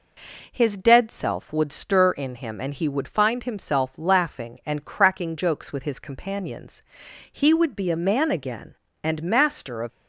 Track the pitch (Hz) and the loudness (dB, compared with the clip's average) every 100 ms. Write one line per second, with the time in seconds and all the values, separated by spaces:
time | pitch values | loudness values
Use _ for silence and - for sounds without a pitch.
0 | _ - - - - - 226 202 226 240 | _ -20 -20 -20 -18 0 0 4 6 6
1 | 226 - 123 95 - 156 156 - - 190 | 6 -2 -2 -2 -2 -2 0 -2 2 4
2 | 185 175 131 117 120 107 135 143 151 139 | 4 2 -6 -6 -8 -4 -6 -2 -2 -2
3 | 131 - 208 247 247 208 - 139 131 - | -2 0 2 0 -6 -6 -2 0 0 -4
4 | 165 190 170 - 117 117 - 151 - - | 2 2 2 -6 -12 -10 -6 -6 -6 2
5 | 190 190 165 160 180 151 - 139 156 131 | 2 2 -6 -2 -2 -2 -4 -6 -4 -6
6 | - 131 - 196 180 117 - - _ - | -8 -10 -6 -6 -6 -8 -8 -10 _ -20
7 | - - - - 294 320 330 202 180 165 | -20 -20 -20 2 4 4 2 0 -2 0
8 | 180 226 311 170 127 117 - - _ _ | 2 2 0 -2 -4 -8 -12 -20 _ _
9 | 160 156 170 226 294 - - 117 117 _ | -4 -4 0 2 2 0 -4 -6 -6 _